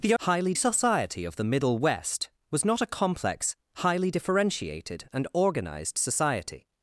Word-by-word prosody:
The 225 0 +4
highly 180 0 +1
society 235 - +2
of 85 - -8
the 110 - -3
Middle 125 0 +1
West - - 0 0.2
was 150 +3 +1
not 225 +3 +2
a 240 - +1
complex, 190 -5 -1 0.2
highly 180 +1 +1
differentiated 175 - -1
and 135 +1 -3
organized 90 - -1
society. - - 0
180 Hz, 140 wpm, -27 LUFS, -, 0.2 s, The